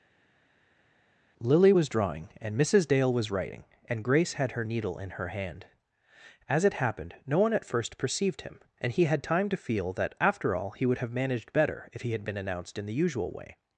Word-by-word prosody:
Lily 165 +11 +8
was 175 -7 +5
drawing, 95 -7 -2
and 110 -1 -7
Missus 160 - +5
Dale 135 -3 +3
was 120 -4 -1
writing, 90 -11 -5 0.2
and 110 -3 -4
Grace 155 +7 +3
had 135 -5 -1
her 115 0 -4
needle 110 -6 -4
in 95 -1 -10
her 90 0 -6
hand. 95 -3 -8 0.8
As 155 +8 +2
it 200 - +5
happened, 105 - -3
no 145 +7 +1
one 220 +2 +5
at 210 - 0
first 120 -2 -3
perceived 185 +9 -1
him, - - -14 0.2
and 125 - -1
he 175 +8 +4
had 155 -3 +1
time 185 +5 +1
to 190 - 0
feel 100 - -3
that - - -3
after - - +2
all 100 - -5
he 130 - -4
would 125 0 +2
have 120 -2 -5
managed 125 -3 -3
better 155 0 +1
if - - -11
he 120 -2 -4
had 110 -2 -4
been 105 -2 -5
announced 95 0 -6
in 105 - -7
the 105 - -6
usual 160 -3 -1
way. - - -15
120 Hz, 210 wpm, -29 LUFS, 105-150 Hz, 0.8 s, Lily